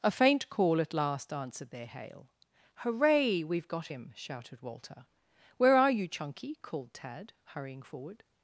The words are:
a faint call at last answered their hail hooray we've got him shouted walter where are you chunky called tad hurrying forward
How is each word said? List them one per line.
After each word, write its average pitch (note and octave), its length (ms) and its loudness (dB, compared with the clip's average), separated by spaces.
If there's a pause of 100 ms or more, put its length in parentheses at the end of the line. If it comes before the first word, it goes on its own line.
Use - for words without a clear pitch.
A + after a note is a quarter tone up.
a G#3+ 60 4
faint C4+ 400 4
call E3 320 4
at D#3 140 -2
last C#3+ 360 -2
answered C3+ 420 -8
their A#2+ 140 -10
hail A#2+ 440 -14 (460)
hooray A#3+ 680 2
we've E3+ 240 -2
got E3 220 -6
him B2+ 280 -12
shouted - 480 -12
walter B2 440 -14 (500)
where C4 220 8
are C4+ 140 6
you G3+ 180 0
chunky E3+ 520 -8
called C3 320 -8
tad C#3+ 380 -12 (220)
hurrying C3+ 280 -8
forward D3 440 -12 (180)